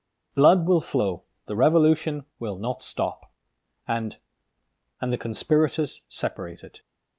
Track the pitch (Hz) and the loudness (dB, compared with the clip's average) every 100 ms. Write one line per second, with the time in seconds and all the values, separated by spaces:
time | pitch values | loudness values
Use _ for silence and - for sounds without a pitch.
0 | _ _ _ - 147 185 170 175 - 131 | _ _ _ 4 6 6 2 0 0 -2
1 | 101 90 _ _ - 107 143 165 156 156 | 0 -4 _ _ -6 0 4 4 4 2
2 | - 147 - _ 113 92 113 127 - - | -2 -8 -12 _ -8 -4 -6 -6 -8 -4
3 | 98 - - _ _ _ _ _ - 117 | -4 -4 -20 _ _ _ _ _ -6 -4
4 | 110 - _ _ _ _ _ _ _ _ | -4 -10 _ _ _ _ _ _ _ _
5 | 127 123 120 110 - 156 151 - 147 - | -4 -4 -4 -6 0 2 2 -2 -6 -6
6 | _ - 120 - 87 87 92 - _ _ | _ -4 -4 -6 -12 -12 -18 -20 _ _
7 | _ | _